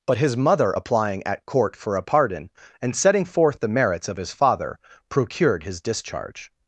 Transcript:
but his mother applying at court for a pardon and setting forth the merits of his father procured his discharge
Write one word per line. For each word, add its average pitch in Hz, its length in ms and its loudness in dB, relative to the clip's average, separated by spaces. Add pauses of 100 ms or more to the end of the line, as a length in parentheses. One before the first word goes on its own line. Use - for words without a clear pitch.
but 127 100 2
his 131 180 0
mother 131 400 2
applying 104 520 -2
at 98 180 -6
court 117 300 0
for 101 220 -4
a 90 60 -2
pardon 95 480 0 (300)
and 127 140 -4
setting 196 300 2
forth 160 340 2
the 113 100 -2
merits 107 400 0
of 95 80 -8
his 92 160 -8
father 92 460 0 (300)
procured 123 560 0
his 92 160 -10
discharge - 720 -8 (160)